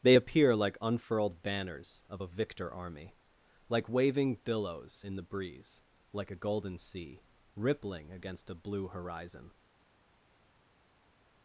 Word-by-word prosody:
They 125 0 +13
appear 125 -1 +9
like 100 -2 +2
unfurled 110 -5 +1
banners 100 -3 -4
of 100 -1 -8
a 95 - -4
victor 90 -1 -4
army, 90 -5 -11 0.5
like 115 -1 +2
waving 130 -1 +4
billows 105 -8 -3
in 100 -1 -7
the 95 - -6
breeze, 95 +1 -9 0.3
like 100 -2 -5
a 100 - -8
golden 100 -1 -2
sea, 90 -1 -11 0.3
rippling 100 - -1
against 95 -1 -10
a - - -7
blue 100 +2 -5
horizon. 90 -2 -10
100 Hz, 125 wpm, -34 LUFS, 90-115 Hz, 0.5 s, They